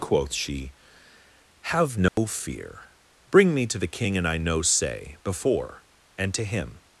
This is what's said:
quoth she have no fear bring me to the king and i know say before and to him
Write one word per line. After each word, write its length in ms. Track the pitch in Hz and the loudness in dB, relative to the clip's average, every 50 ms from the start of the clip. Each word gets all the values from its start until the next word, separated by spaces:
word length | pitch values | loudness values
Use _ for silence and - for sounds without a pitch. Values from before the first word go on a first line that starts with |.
quoth 320 | - - - 73 69 69 - | 0 0 0 0 0 -2 -6
she 400 | - - - 71 67 65 67 - _ - - - - - - - - - - _ _ _ _ _ _ | -6 -6 -6 -6 -8 -8 -10 -14 _ -20 -20 -20 -20 -20 -20 -20 -20 -20 -20 _ _ _ _ _ _
have 360 | - - - 165 170 139 123 | -8 -2 2 2 2 2 2
no 280 | 101 92 92 _ - 113 | 2 2 4 _ 2 -2
fear 600 | 107 - - - - 65 50 50 50 50 - - - - _ _ _ _ _ _ _ | 0 -4 -8 -8 -8 -8 -10 -10 -14 -16 -18 -20 -20 -20 _ _ _ _ _ _ _
bring 240 | - 190 202 180 156 | 8 8 8 8 4
me 120 | 139 123 | 2 0
to 120 | 113 - 95 | -2 -2 -4
the 80 | 92 | -4
king 300 | 85 - - 117 101 98 | -6 -4 -4 -2 0 0
and 100 | 92 87 | 0 0
i 100 | 82 80 | 0 0
know 240 | 82 82 85 82 80 | 0 0 0 0 2
say 560 | 85 - - - - 69 57 50 50 69 71 - _ | 2 2 2 2 0 -2 -4 -8 -12 -16 -18 -8 _
before 600 | - 90 - - 135 117 73 64 - - - _ _ _ _ _ _ _ | -6 -6 0 2 2 2 2 -2 -6 -12 -18 _ _ _ _ _ _ _
and 160 | - 95 98 95 | -4 -4 -4 -2
to 100 | - 113 | -4 -6
him 380 | 98 110 101 73 57 - - _ _ _ _ | -4 -4 -6 -6 -6 -12 -18 _ _ _ _